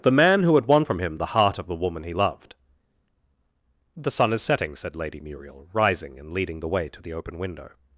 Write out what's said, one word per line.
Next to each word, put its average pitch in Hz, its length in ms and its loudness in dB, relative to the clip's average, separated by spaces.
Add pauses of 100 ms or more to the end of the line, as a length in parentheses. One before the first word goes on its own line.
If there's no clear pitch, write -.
The - 80 6
man 180 320 6
who 170 120 4
had 131 100 4
won 147 200 6
from 95 140 -4
him 85 180 -4
the - 100 -4
heart 101 320 2
of 82 80 -10
the 87 80 -4
woman 82 280 -4
he 85 100 -8
loved!"" 92 420 -2 (1400)
The 147 140 -4
sun 113 220 2
is 113 80 -2
setting," 85 340 -2
said - 200 -10
Lady 80 240 -8
Muriel, 71 540 -16
rising 92 460 0
and 78 120 -14
leading 82 300 -4
the 80 80 -6
way 85 200 -2
to - 120 -18
the 82 120 -10
open 82 240 -10
window. 82 340 -10 (260)